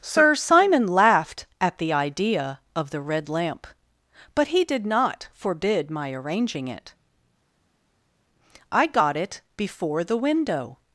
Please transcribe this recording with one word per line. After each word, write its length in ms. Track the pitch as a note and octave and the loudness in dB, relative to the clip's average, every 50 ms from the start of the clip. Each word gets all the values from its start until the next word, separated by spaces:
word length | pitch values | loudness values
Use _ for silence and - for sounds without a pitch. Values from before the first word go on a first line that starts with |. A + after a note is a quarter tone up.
| - | -14
Sir 300 | - - D#4 D4+ D4+ D4+ | 0 2 4 4 4 4
Simon 540 | C#4 - - E4+ F4 G4 G4+ F4+ C4+ A3+ | 0 2 4 6 6 6 6 4 4 2
laughed 580 | F#3 F3+ F#3 G#3 A3+ G#3 D#3+ C#3+ - - - - _ _ _ | 2 4 6 6 6 6 4 2 -2 -12 -18 -20 _ _ _
at 180 | F#3 F3+ - | -2 -2 -2
the 160 | - E3 D#3+ D#3 | -2 -2 0 0
idea 640 | C#3+ C#3+ D3 C#3+ - G3 A3+ A3 D#3 C#3 C3+ C3+ - _ _ _ | 0 0 -2 -2 -2 -2 0 0 -2 -4 -6 -10 -14 _ _ _
of 140 | E3+ D3+ C#3 | -6 -6 -4
the 120 | - D3 | -6 -8
red 280 | C#3+ D3 D#3 D#3 D3+ D3 | -4 -2 -4 -4 -4 -4
lamp, 380 | D3+ E3 F3 D#3+ C3+ - - - - _ _ _ _ _ _ _ _ - - _ _ | -4 -2 -2 -4 -6 -8 -14 -20 -20 _ _ _ _ _ _ _ _ -20 -20 _ _
but 140 | D4 D4 | 0 0
he 160 | - D#4+ F4+ F4+ | 2 2 0 0
did 200 | - C#4+ B3 G3+ | 0 -2 -4 -2
not 440 | G#3+ G#3+ A#3 C4 - - _ - - _ | -2 0 0 0 0 -2 _ -16 -20 _
forbid 560 | _ - G3+ F3 D#3 F#3 G3+ A3 F3 C#3+ D3+ | _ -6 -6 -4 -2 -2 0 0 0 -2 -4
my 200 | D#3 D3+ D3 C3+ | -6 -8 -6 -6
arranging 560 | C3 C3 C3 D3 E3 G#3+ A#3+ A3+ - D3+ C3 | -8 -8 -6 -4 -2 -2 -2 -4 -4 -8 -8
it. 280 | B2+ A2+ - _ - _ _ _ _ _ _ _ _ _ _ _ _ _ _ _ _ _ _ _ _ _ _ _ _ _ _ _ _ _ _ _ _ _ - _ _ | -8 -10 -12 _ -20 _ _ _ _ _ _ _ _ _ _ _ _ _ _ _ _ _ _ _ _ _ _ _ _ _ _ _ _ _ _ _ _ _ -20 _ _
I 160 | - A3 D4 | 0 0 0
got 300 | D#4+ - A#3+ D#3 D3 C#3+ | 2 2 2 2 2 0
it 240 | D3 F#3 G3 - - _ _ _ | -2 -6 -6 -8 -18 _ _ _
before 480 | - G#3 F#3+ - - F3+ D#3 D3 D#3+ F3 | -8 -8 -8 -6 -6 -6 -4 -2 -4 -2
the 120 | F3+ A3+ | -2 -2
window. 600 | A#3 B3+ D4 D#4 D#4+ D#4 C#4 E3+ C#3 B2 A2+ B2+ _ _ _ | -2 0 0 0 0 0 0 -2 -4 -6 -10 -14 _ _ _